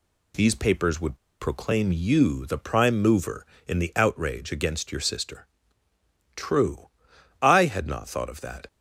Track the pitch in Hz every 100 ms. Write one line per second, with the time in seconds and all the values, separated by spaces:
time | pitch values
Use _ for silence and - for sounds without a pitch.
0 | _ _ _ - 110 - 110 95 87 78
1 | 80 - _ _ - 76 - 113 104 82
2 | 90 156 107 67 65 78 - 113 120 113
3 | 107 107 - - - _ - 87 85 -
4 | 110 - 78 62 69 73 80 78 - 71
5 | - - - - _ _ _ _ _ _
6 | _ _ _ - - 147 101 67 - _
7 | _ _ _ _ 135 180 170 98 78 62
8 | 52 62 62 60 60 67 - _